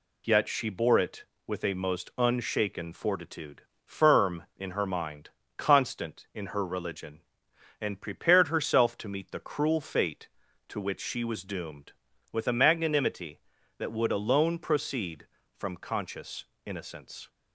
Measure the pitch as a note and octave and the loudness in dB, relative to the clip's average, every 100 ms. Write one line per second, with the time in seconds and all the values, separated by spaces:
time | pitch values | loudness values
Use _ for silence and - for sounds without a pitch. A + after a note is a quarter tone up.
0 | _ _ - G#2+ G#2+ - A2+ F#2+ A#2+ A2+ | _ _ 4 4 4 -4 -4 0 4 6
1 | F2+ - - _ - G#2 G#2 F#2 F#2+ F#2 | 4 -4 -20 _ -8 -4 -2 0 -2 -2
2 | - - A#2+ B2 - B2+ G#2 G2 E2+ D#2+ | -6 0 2 2 -2 0 0 -2 -10 -4
3 | G#2+ G2 F2 - D2+ C#2+ _ _ _ - | -4 -4 -6 -12 -12 -14 _ _ _ 4
4 | D#3 C3 F#2+ E2+ - _ F#2+ F#2 G2 F2+ | 6 8 4 -2 -12 _ -6 -4 -2 -2
5 | D#2+ D2 D2+ _ _ - - C#3+ B2 - | -4 -10 -18 _ _ -6 6 6 4 -6
6 | E2 - - A2 F#2+ G#2 F#2 F2+ E2+ D#2 | -8 -8 -14 -8 -4 -2 -2 -2 -4 -8
7 | D#2 D2+ _ _ _ _ - _ G#2+ G2 | -12 -16 _ _ _ _ -20 _ -6 -6
8 | - F#2+ - F3+ D#3 D#3+ - C#3 A#2+ - | -8 -2 6 6 6 0 4 4 4 0
9 | G#2+ G2 F#2 E2 - - D3+ D#3+ - C3+ | -8 -8 -8 -10 -8 -2 0 0 0 0
10 | F2 D2 - _ _ _ _ A2 G2 F#2+ | 0 -4 -20 _ _ _ _ -4 -4 -4
11 | - B2 A#2 A2 G2 F#2+ E2 D2 C#2+ _ | -6 -4 -4 -4 -6 -6 -6 -10 -20 _
12 | _ _ _ A2+ A#2 A#2+ C#3+ E3+ D#3+ D3+ | _ _ _ -2 0 4 4 4 0 2
13 | B2 - D#2+ D2 _ _ _ _ G2+ A2 | 0 -2 -12 -12 _ _ _ _ -4 0
14 | A2+ G#2 G#2 C#3 D#3+ E3+ - D3+ - C3 | 0 2 2 2 2 -2 0 -2 0 -4
15 | F2+ D#2 - _ _ _ G2 F2+ - A2 | -4 -8 -16 _ _ _ -6 -6 -4 -4
16 | F#2 F2+ - - - _ - F2+ - D2+ | -4 -10 -10 -14 -14 _ -10 -10 -10 -14
17 | - - - _ _ | -14 -18 -18 _ _